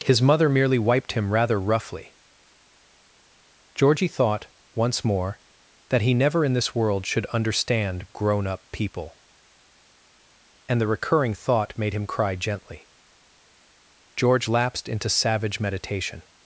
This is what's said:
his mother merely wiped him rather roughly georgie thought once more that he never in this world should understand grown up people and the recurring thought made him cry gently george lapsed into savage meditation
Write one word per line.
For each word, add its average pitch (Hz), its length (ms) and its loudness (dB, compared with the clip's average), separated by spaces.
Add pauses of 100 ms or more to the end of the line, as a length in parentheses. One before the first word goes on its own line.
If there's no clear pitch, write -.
his 123 160 4
mother 151 280 4
merely 135 300 2
wiped 120 340 2
him 101 180 0
rather 110 280 2
roughly 98 560 -2 (1600)
georgie 151 320 4
thought 107 400 -2 (260)
once 117 320 -2
more 98 340 -2 (500)
that 120 120 2
he 123 120 2
never 147 300 2
in 135 100 0
this 123 200 -2
world 104 320 0
should - 220 -2
understand 107 880 -2
grown 104 340 0
up 95 240 -8
people 92 460 -8 (1500)
and 120 120 0
the 113 80 2
recurring 117 460 0
thought 110 440 0
made 107 160 -2
him 104 140 -4
cry 101 280 -2
gently 98 520 -8 (1300)
george 127 320 2
lapsed 120 420 -2
into 113 200 -4
savage 110 500 0
meditation 95 640 -6 (220)